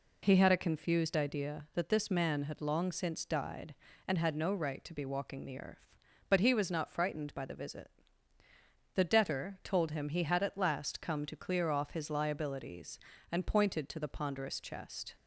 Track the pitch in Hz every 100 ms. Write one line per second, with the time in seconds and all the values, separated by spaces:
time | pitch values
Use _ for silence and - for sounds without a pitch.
0 | _ _ - 190 190 185 170 160 - 170
1 | 160 156 147 147 143 151 147 - 165 214
2 | - 175 165 147 143 151 147 156 185 -
3 | 175 160 - 151 - - 156 - - -
4 | - 180 165 151 160 196 147 135 - 156
5 | 135 139 135 135 143 131 - - _ _
6 | _ _ _ 190 240 240 185 170 - -
7 | 185 170 147 - 139 139 143 - - _
8 | _ _ _ _ - - _ _ _ -
9 | 180 220 208 135 170 190 - 185 160 151
10 | 143 170 151 175 196 190 180 147 143 -
11 | - 151 147 156 - 180 165 143 147 165
12 | 151 147 151 147 147 135 - 87 - -
13 | - - - 175 180 208 208 - 143 160
14 | 147 - 143 135 135 - - - - -
15 | - -